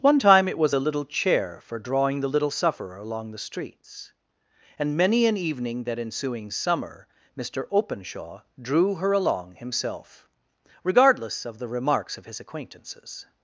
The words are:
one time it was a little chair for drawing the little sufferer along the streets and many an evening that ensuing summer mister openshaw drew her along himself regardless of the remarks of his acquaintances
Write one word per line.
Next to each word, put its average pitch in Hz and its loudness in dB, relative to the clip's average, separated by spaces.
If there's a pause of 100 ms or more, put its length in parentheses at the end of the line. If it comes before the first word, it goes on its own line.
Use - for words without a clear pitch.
one 294 6
time 190 8
it 185 -2
was 156 4
a 139 4
little 143 0
chair 104 0
for 113 -8
drawing 135 0
the 135 -2
little 143 0
sufferer 101 -2
along 110 -6
the 110 -12
streets - -12 (680)
and 147 0
many 208 4
an 220 2
evening 123 -4
that 117 -2
ensuing 113 -6
summer 139 -4 (280)
mister 131 -6
openshaw 101 -4 (200)
drew 165 2
her 190 0
along 104 0
himself 113 -8 (560)
regardless 185 4
of 110 -8
the 120 -6
remarks 123 0
of 98 -16
his 110 -12
acquaintances - -14 (160)